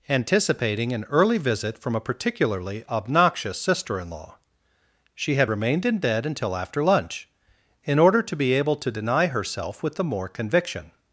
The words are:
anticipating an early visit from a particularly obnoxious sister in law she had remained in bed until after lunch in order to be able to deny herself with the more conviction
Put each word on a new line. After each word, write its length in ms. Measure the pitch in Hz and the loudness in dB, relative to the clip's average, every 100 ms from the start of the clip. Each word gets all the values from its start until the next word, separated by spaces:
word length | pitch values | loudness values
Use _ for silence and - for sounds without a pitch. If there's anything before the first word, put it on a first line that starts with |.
| - | 0
anticipating 840 | 135 113 202 - 151 117 107 117 | 0 2 2 2 0 0 0 -2
an 120 | 120 | -2
early 320 | 107 147 202 226 | 0 4 4 2
visit 400 | 131 110 107 - | 0 0 -2 -4
from 180 | 131 | -2
a 60 | 113 | -2
particularly 840 | - 120 - - 131 98 92 104 - | -2 -4 -4 0 0 0 -4 -8 -4
obnoxious 720 | 117 107 156 175 - 104 - | -4 2 4 4 2 -8 -4
sister 380 | - 170 - 95 | -2 -2 -2 -6
in 100 | 87 | -6
law 280 | 80 80 - _ _ _ _ _ _ _ | -12 -14 -20 _ _ _ _ _ _ _
she 220 | - - | -8 -2
had 160 | 139 127 | 2 2
remained 360 | 104 113 156 | 2 0 0
in 140 | 240 220 | 0 0
bed 260 | 131 110 | 0 0
until 300 | 143 156 104 | -2 -4 -4
after 280 | 92 92 147 | -4 -4 -2
lunch 460 | 156 185 85 - - _ _ _ _ _ | 2 2 0 -12 -16 _ _ _ _ _
in 140 | - 143 | 0 6
order 240 | 175 220 | 6 6
to 140 | 220 151 | -2 -2
be 160 | 131 | 2
able 240 | 131 143 147 | 2 2 0
to 140 | 135 | -2
deny 360 | 110 110 135 175 | -4 -2 0 0
herself 560 | 120 95 - 87 - | -2 -4 -6 -8 -4
with 140 | 156 147 | -6 -4
the 80 | |
more 240 | 175 104 92 | -4 -2 -6
conviction 640 | - 110 170 175 90 82 _ _ | -6 0 0 0 -10 -12 _ _